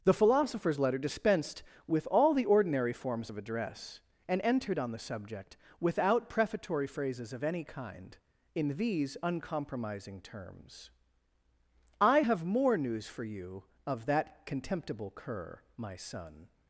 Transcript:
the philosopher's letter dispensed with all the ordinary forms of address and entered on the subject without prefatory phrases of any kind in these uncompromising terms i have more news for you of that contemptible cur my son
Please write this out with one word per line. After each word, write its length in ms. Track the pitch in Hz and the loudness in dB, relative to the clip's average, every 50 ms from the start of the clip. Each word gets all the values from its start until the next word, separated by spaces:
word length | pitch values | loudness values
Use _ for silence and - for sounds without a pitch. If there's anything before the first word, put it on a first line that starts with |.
| _ | _
the 100 | 190 180 | 4 6
philosopher's 640 | - 214 214 214 220 302 233 - 220 - 175 147 139 | 8 6 6 6 6 4 2 -2 -2 0 0 2 4
letter 180 | 135 131 127 | 2 2 2
dispensed 640 | 131 139 143 - - - 214 196 165 147 - - - - - - - _ | 0 -2 -4 -6 0 4 4 4 4 2 -4 -10 -14 -16 -18 -20 -20 _
with 200 | - 165 156 - - | 0 0 0 0 4
all 240 | - 214 277 320 302 | 6 6 6 6 6
the 120 | 269 240 | 4 4
ordinary 480 | - 202 214 208 175 147 135 123 120 120 | 6 6 6 6 4 2 2 2 0 -2
forms 380 | - - 131 120 113 113 - | -2 -4 -4 -2 -2 -4 -6
of 80 | 107 | -8
address 640 | 104 101 113 113 117 107 - - - - - - - _ _ _ _ _ - | -10 -6 -4 -4 -4 -4 -6 -8 -12 -16 -16 -16 -20 _ _ _ _ _ -2
and 120 | 185 196 | -2 0
entered 360 | 196 233 254 262 - 214 185 151 | 2 2 2 2 0 0 -2 -2
on 120 | 127 120 | -2 -4
the 80 | 113 110 | -6 -8
subject 580 | - - 120 110 104 104 110 98 95 _ - _ _ - - _ | -8 -8 -8 -8 -8 -8 -10 -12 -12 _ -20 _ _ -20 -8 _
without 480 | 165 170 165 - 165 190 226 240 233 - | 0 0 2 2 4 4 4 2 2 -2
prefatory 580 | - 220 220 208 - 202 - - 170 147 139 | 0 0 0 0 0 -8 -4 -2 -2 -2 -2
phrases 460 | 135 - 147 143 135 127 123 120 110 | -2 -2 -2 -2 -2 -2 -4 -8 -10
of 100 | 127 117 | -6 -4
any 220 | 139 151 180 175 151 | -2 -2 -2 -4 -8
kind 520 | - - 143 127 104 90 98 92 101 - _ _ _ _ _ _ _ _ | -8 -10 -10 -10 -10 -12 -14 -16 -18 -18 _ _ _ _ _ _ _ _
in 220 | 170 151 143 135 | -2 0 0 0
these 400 | 151 226 240 202 156 143 135 - - | 0 -2 0 0 0 -2 -2 -4 -4
uncompromising 1000 | - 175 175 165 - - 165 151 143 - 139 123 113 107 104 101 - 104 98 95 | -4 -2 -2 -4 -4 -4 -4 -4 -4 -4 -6 -6 -4 -4 -6 -8 -10 -12 -14 -14
terms 680 | - - - 107 90 92 92 92 - - - - - - _ _ _ _ _ _ _ _ _ _ _ _ _ _ _ _ _ _ _ _ _ _ | -14 -14 -14 -12 -12 -12 -16 -18 -20 -20 -20 -20 -20 -20 _ _ _ _ _ _ _ _ _ _ _ _ _ _ _ _ _ _ _ _ _ _
i 220 | 202 220 269 302 | 4 6 6 6
have 260 | 294 226 233 175 160 | 6 4 2 0 0
more 320 | 175 202 247 277 262 226 | 0 2 4 4 4 4
news 300 | 175 139 123 113 110 104 | 4 2 0 -2 -4 -6
for 180 | - - - 120 | -8 -10 -8 -8
you 400 | 110 107 98 90 92 95 98 - _ _ _ _ | -6 -6 -8 -8 -8 -10 -12 -14 _ _ _ _
of 180 | - 135 113 110 | -4 -4 -4 0
that 420 | 139 143 156 156 - - - _ | 0 2 2 0 -2 -10 -18 _
contemptible 680 | - 151 131 - - 196 175 - - 135 104 107 98 | -6 -6 -6 -4 -4 -6 -6 -4 -8 -8 -8 -8 -10
cur 500 | _ - - - 117 98 82 87 85 - _ _ _ - | _ -12 -10 -8 -8 -8 -8 -10 -14 -18 _ _ _ -10
my 180 | 117 101 92 | -10 -10 -10
son 540 | 90 - - - 104 85 80 76 76 87 - _ _ _ | -12 -12 -10 -10 -10 -10 -12 -16 -18 -20 -20 _ _ _